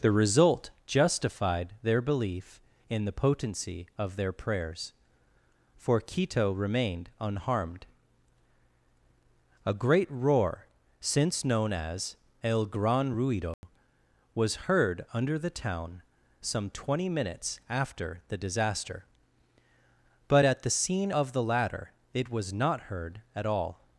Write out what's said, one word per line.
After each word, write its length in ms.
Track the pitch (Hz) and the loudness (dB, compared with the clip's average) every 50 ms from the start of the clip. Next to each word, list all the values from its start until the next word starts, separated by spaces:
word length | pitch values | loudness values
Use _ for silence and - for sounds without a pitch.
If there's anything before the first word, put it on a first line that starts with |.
The 100 | - 113 | 4 4
result 600 | 101 107 107 104 98 139 170 175 131 - - - _ _ _ | 6 6 4 4 6 6 6 6 4 2 -4 -18 _ _ _
justified 840 | - - 135 151 175 - - - 123 - - 104 92 87 87 90 90 - - - | 0 2 4 4 4 2 -2 -2 -4 -2 -2 0 0 0 0 -2 -6 -10 -4 0
their 180 | 113 113 123 | 2 2 2
belief 580 | 123 139 147 131 113 98 90 90 - - - - _ _ _ _ _ _ | 2 0 0 0 0 -2 -4 -6 -10 -12 -20 -20 _ _ _ _ _ _
in 160 | 117 107 104 | -2 -2 -2
the 60 | 101 | -2
potency 760 | - - - 139 143 - - 110 95 - - 98 87 85 87 - _ - | -2 2 2 2 2 2 -2 -6 -6 -6 -8 -8 -8 -10 -12 -12 _ -6
of 160 | 104 95 92 | -6 -4 -2
their 160 | 104 98 95 | -2 -2 -2
prayers; 640 | 92 - - 117 107 92 82 80 82 - - - _ _ _ _ _ _ _ _ _ _ _ _ _ _ _ _ _ | -4 -4 -4 -4 -2 -2 -2 -6 -8 -10 -12 -14 _ _ _ _ _ _ _ _ _ _ _ _ _ _ _ _ _
for 260 | - - - 120 110 | -8 0 2 2 2
Quito 500 | - - - 180 185 - - 120 107 98 | 0 -2 -2 -2 -2 0 0 0 2 2
remained 600 | 95 95 101 101 107 127 123 101 87 85 87 - _ _ | 2 0 -2 0 0 0 0 0 -2 -6 -10 -12 _ _
unharmed. 640 | 110 104 101 101 - - 127 110 87 82 87 92 - - _ _ _ _ _ _ _ _ _ _ _ _ _ _ _ _ _ _ _ _ _ _ _ _ _ _ _ _ _ _ _ _ _ _ _ | -4 -4 -4 -4 -2 -2 -2 -2 -2 -4 -8 -14 -18 -20 _ _ _ _ _ _ _ _ _ _ _ _ _ _ _ _ _ _ _ _ _ _ _ _ _ _ _ _ _ _ _ _ _ _ _
A 120 | 104 104 | -4 -2
great 340 | 98 113 123 156 190 196 - | 0 2 4 4 4 4 0
roar, 560 | 143 123 123 143 147 127 101 85 82 - - _ _ _ _ _ _ _ | -4 0 2 4 4 6 4 2 0 -6 -14 _ _ _ _ _ _ _
since 460 | - - - 143 147 180 - - - | -6 0 2 2 2 2 0 -2 0
known 260 | 135 120 110 110 107 | 2 2 2 2 0
as 440 | 98 85 80 80 85 92 - - - _ _ _ _ _ - | -2 -2 -4 -4 -6 -6 -6 -8 -10 _ _ _ _ _ -2
el 220 | 113 113 113 110 | 0 0 0 0
gran 460 | 101 95 104 101 110 123 131 135 135 | -2 -2 0 2 2 2 2 0 0
ruido, 580 | 117 110 127 135 120 95 87 82 78 _ - - _ _ _ _ _ _ _ _ _ _ _ _ _ | 0 0 0 0 0 0 -2 -4 -6 _ -12 -20 _ _ _ _ _ _ _ _ _ _ _ _ _
was 340 | 113 113 107 - - - - | 0 2 2 0 -4 -2 2
heard 360 | 185 185 131 95 87 87 - _ - | 4 4 4 4 0 -4 -8 _ -4
under 240 | 117 123 139 156 | -2 -2 0 -2
the 140 | 156 156 175 | -2 -4 -6
town 500 | - - - 113 90 82 85 82 90 90 - _ _ _ _ _ _ _ | -8 -4 -4 -4 -4 -4 -6 -8 -12 -16 -18 _ _ _ _ _ _ _
some 300 | - - - 113 101 98 | -8 -4 -4 -2 -4 -4
twenty 400 | - - - - 139 160 185 185 | -8 -8 -2 -2 -2 0 0 -2
minutes 500 | 170 156 120 92 82 - - - - - _ - | -2 -2 -2 -4 -6 -6 -8 -8 -8 -10 _ -6
after 520 | 117 131 135 - - - 87 82 85 87 _ _ | -4 -4 -4 -4 -6 -8 -8 -8 -8 -12 _ _
the 80 | 107 | -8
disaster; 680 | 95 101 95 90 113 110 107 98 - - - - - - _ _ _ _ _ _ _ _ _ _ _ _ _ _ _ _ _ _ _ _ _ _ _ _ _ | -6 -4 -4 0 0 0 0 0 -4 -6 -8 -12 -12 -14 _ _ _ _ _ _ _ _ _ _ _ _ _ _ _ _ _ _ _ _ _ _ _ _ _
but 160 | 139 143 143 | 6 8 8
at 180 | 135 127 - | 6 2 2
the 80 | - 123 | -2 -2
scene 420 | - - - - 180 190 196 202 | 0 0 0 0 0 0 0 0
of 240 | - 147 143 131 | 0 0 0 0
the 100 | 123 131 | 0 -2
latter 500 | 117 110 117 120 120 95 - - - - _ _ _ _ | 0 2 2 2 0 0 -4 -8 -12 -12 _ _ _ _
it 160 | _ 127 127 123 | _ -4 -2 -2
was 240 | 117 113 98 92 | -2 -4 -4 -2
not 380 | 98 104 127 160 160 120 - - | -2 0 0 0 0 -2 -6 -8
heard 300 | 101 90 82 82 90 107 _ _ _ | -6 -6 -6 -8 -10 -14 _ _ _
at 100 | 104 104 | -4 -2
all. 400 | 107 107 98 82 85 87 _ _ _ _ | 0 0 0 -2 -4 -6 _ _ _ _